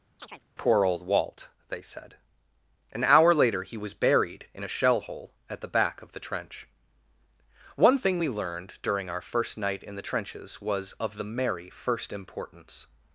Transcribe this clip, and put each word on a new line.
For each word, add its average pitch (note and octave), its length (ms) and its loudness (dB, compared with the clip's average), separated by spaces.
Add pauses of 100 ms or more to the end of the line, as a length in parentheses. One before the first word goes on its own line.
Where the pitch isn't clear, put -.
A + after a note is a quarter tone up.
(580)
"Poor A2 260 6
old F2 200 2
Walt!" F2+ 460 0 (180)
they F2+ 160 -8
said. - 320 -14 (760)
An A#2+ 120 -4
hour D#3+ 280 8
later A#2+ 300 4
he A2 160 -10
was G2+ 160 -6
buried A#2 580 2
in G2 120 -8
a G2 100 -8
shell B2+ 280 4
hole D#2 300 -10 (160)
at G#2 120 -6
the F#2 100 -8
back G#2 320 0
of - 100 -18
the - 80 -10
trench. - 460 -8 (1080)
One A#3+ 220 6
thing F#3 220 0
we E3 120 0
learned F#2 520 -6
during G2 280 -2
our F2 120 -4
first - 360 -2
night G2 260 -2
in G2+ 120 -10
the G2 120 -8
trenches G2 540 -6
was G2 320 -2
of G#2+ 240 -6
the G#2 80 -6
merry G#2+ 420 -4
first - 460 -4
importance. - 760 -10 (260)